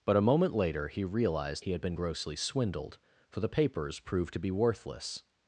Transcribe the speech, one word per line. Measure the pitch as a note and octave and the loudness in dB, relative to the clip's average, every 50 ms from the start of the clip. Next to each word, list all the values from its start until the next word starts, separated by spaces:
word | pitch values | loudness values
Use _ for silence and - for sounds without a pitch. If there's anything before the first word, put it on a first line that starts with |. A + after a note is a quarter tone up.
| _ | _
But | - G2+ | 6 6
a | G2+ | 6
moment | G2+ A#2 C#3 E3 F#3 E3+ - | 6 6 6 6 4 2 2
later | A2 F#2+ E2 D2 D2+ D2 | 2 2 2 0 -2 -4
he | D2 - G#2 G2 | -4 -4 -4 -4
realized | F2 F#2+ A#2 A#2+ F#2+ D#2+ D2+ C#2+ C#2+ C#2+ - | -2 0 2 2 2 2 0 -2 -2 -6 -4
he | - G2 | -4 -4
had | F2+ D#2+ | -4 -2
been | - F2+ | -2 -2
grossly | F2 D#2+ F2 E2+ D#2 - - D#2+ D2 | -2 -2 -2 -2 -4 -4 -6 -8 -6
swindled, | - - - - C3+ B2 G2+ D#2+ D2+ - - - _ _ _ _ _ _ _ | -6 -6 -4 -2 0 0 0 -2 -4 -8 -10 -14 _ _ _ _ _ _ _
for | - - | -6 -4
the | F#2+ - | -4 0
papers | - - D#3 C3+ - D#2+ D2+ C#2+ C#2+ - | 2 2 0 2 0 -4 -6 -6 -8 -10
proved | _ - - F2+ F2 - - | _ -2 0 0 0 -2 -4
to | E2+ | -4
be | D#2+ F#2+ | -4 -2
worthless. | F#2 G2 A2+ A#2+ A2 - - C#2 B1 - - - - - _ _ _ _ _ | 0 2 2 2 0 -2 -8 -12 -12 -10 -10 -10 -10 -12 _ _ _ _ _